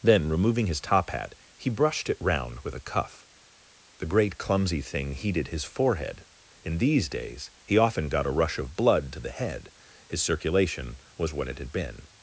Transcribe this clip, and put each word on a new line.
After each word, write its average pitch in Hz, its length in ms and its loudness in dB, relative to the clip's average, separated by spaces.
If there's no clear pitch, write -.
Then, 95 260 6
removing 107 380 2
his 85 160 -2
top 95 300 2
hat, 55 240 -8
he - 120 -4
brushed 139 400 0
it - 120 0
round 62 400 -2
with 69 140 -8
a 65 60 -10
cuff. - 460 -6
The - 80 -6
great 101 300 2
clumsy 92 440 0
thing 69 320 -6
heated 85 360 -2
his 80 160 -6
forehead; - 600 -2
in 82 160 -2
these 120 300 2
days 58 420 -8
he 101 120 2
often 107 320 4
got 71 180 0
a 67 40 0
rush 80 280 2
of 65 180 -6
blood 92 360 4
to 95 80 -10
the 120 100 -8
head 78 400 -8
his - 140 -4
circulation 80 760 0
was 78 160 -2
what 69 160 -4
it 62 100 -8
had 65 120 -10
been. 60 380 -6